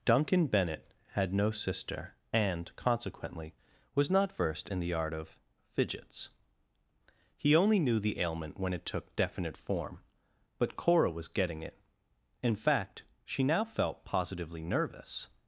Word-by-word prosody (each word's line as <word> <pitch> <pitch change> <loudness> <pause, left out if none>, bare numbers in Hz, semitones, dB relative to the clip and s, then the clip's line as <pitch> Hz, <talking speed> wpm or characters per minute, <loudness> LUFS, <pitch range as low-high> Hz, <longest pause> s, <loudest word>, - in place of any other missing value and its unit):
Duncan 155 +8 +5
Bennet 90 - 0 0.2
had 95 -2 0
no 100 +2 +3
sister, 105 -4 -3 0.2
and, 95 -7 +1
consequently, 90 -9 -2 0.4
was 145 +1 +3
not 195 +1 +4
versed 80 - -2
in 95 -2 -2
the 85 0 -1
art 80 -1 -1
of 80 0 -8 0.3
"fidgets." - - -2 1.1
He 150 +1 +5
only 200 +5 +7
knew 120 -9 +3
the 105 0 -1
ailment 80 -2 -2
when 95 -1 0
it 90 - -5
took - - -4
definite - - -1
form. - - -4 0.6
But - - 0
Cora 170 - +5
was 85 0 -1
getting 85 -4 -1
it - - -9 0.7
in 120 -3 +2
fact, 110 -3 +1 0.2
she 135 - -1
now 160 +11 +3
felt 225 - -2
positively 85 -3 -3
nervous. 80 +2 -2
100 Hz, 145 wpm, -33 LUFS, 85-135 Hz, 1.1 s, only